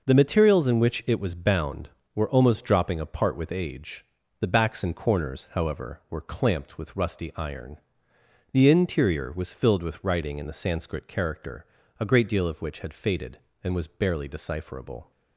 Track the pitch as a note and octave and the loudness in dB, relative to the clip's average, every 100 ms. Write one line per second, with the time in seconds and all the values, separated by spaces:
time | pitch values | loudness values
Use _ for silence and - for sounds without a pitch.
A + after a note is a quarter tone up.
0 | - C3 C#3+ G#3+ G#3+ F#3+ C3+ A#2 A#2+ - | 6 4 6 6 6 6 4 4 2 0
1 | - A2 F#2+ F2 F2+ F#2 D2 C#2+ D2+ _ | -2 -2 -2 -2 0 2 0 -6 -14 _
2 | _ - A2 C3 B2+ A2 - F#2 F2 E2 | _ -4 2 4 4 2 2 2 2 -4
3 | D#2 - G2+ B1+ E2 F#2 E2 C2 D2+ - | -6 -2 -2 -2 -6 -4 -6 -8 -16 -18
4 | _ _ _ _ F#2+ A2 A2 - F2+ E2 | _ _ _ _ 0 0 0 -2 -4 -2
5 | - G2 D2 C2+ - F2+ D#2+ D2 B1 C#2+ | 0 0 0 -8 -6 -2 -2 -4 -10 -14
6 | _ D#2+ - - B2 E2 C#2+ - D#2 F#2+ | _ -10 -10 -2 0 0 -6 -14 -10 -4
7 | F2 - E2 - D2+ C2+ B1 D2+ _ _ | -4 -4 -12 -8 -8 -8 -14 -18 _ _
8 | _ _ _ _ _ C3 C3+ E3 F3+ - | _ _ _ _ _ 4 6 6 4 2
9 | A2+ D2+ B1+ E2+ F2+ - A#2+ G2 E2+ - | 0 0 -4 -6 -8 0 2 2 -2 -6
10 | F#2+ F2 D2 D2 D2 - G2 E2 - D#2+ | -4 -2 -4 -6 -8 -6 -4 -4 -4 -10
11 | - - E2+ D2+ - A#1 _ _ _ _ | -8 -4 -4 -6 -12 -14 _ _ _ _
12 | G#2 B2+ G#2+ G#2 F2 D#2 D#2+ - D#2+ - | 2 2 4 0 0 -4 -10 -8 -14 -6
13 | A2 F2+ B1 - _ _ F#2 F2+ D#2+ _ | -4 -4 -6 -16 _ _ -4 -4 -6 _
14 | G2 E2 C#2+ D#2 - D#2 - C2 B1 B1 | -2 -2 -6 -10 -8 -8 -8 -14 -12 -14
15 | - _ _ | -16 _ _